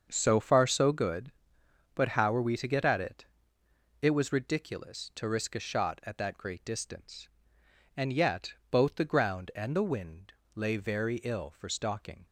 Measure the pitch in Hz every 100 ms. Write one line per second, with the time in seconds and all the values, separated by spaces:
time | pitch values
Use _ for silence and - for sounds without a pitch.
0 | _ - - 110 - 131 127 - 139 151
1 | 101 85 131 _ _ _ _ _ _ -
2 | 123 117 107 120 117 120 123 139 147 101
3 | 90 - - _ _ _ _ _ _ _
4 | 147 147 135 139 127 156 - 104 - -
5 | - - 110 110 - 113 - 117 90 80
6 | - - 101 - 98 90 - 113 - 85
7 | - - - _ _ _ _ _ _ -
8 | 135 127 165 90 - - _ 127 143 -
9 | 160 151 107 92 92 - 110 165 208 123
10 | 85 80 95 _ _ - 107 110 104 104
11 | 113 117 120 110 80 _ 92 - 110 104
12 | - - 92